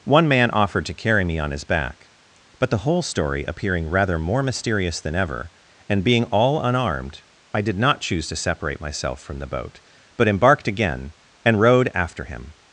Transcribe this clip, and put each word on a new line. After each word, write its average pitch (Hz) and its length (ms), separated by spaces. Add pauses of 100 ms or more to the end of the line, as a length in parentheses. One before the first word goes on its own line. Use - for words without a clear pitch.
One 156 240
man 127 240
offered 101 360
to 90 60
carry 107 300
me 82 140
on 73 140
his 73 120
back; 73 460 (480)
but - 140
the 110 80
whole 165 240
story 71 420
appearing 85 440
rather 92 280
more 92 260
mysterious 107 580
than 76 140
ever, 80 360 (380)
and 101 140
being 117 220
all 131 380
unarmed, 92 600 (300)
I 107 80
did 101 160
not 127 240
choose 85 280
to 80 60
separate 80 440
myself 71 420
from 69 180
the 69 80
boat, 65 340 (360)
but 117 100
embarked 107 400
again, 80 460 (320)
and 113 140
rowed 123 340
after - 320
him. 64 280 (200)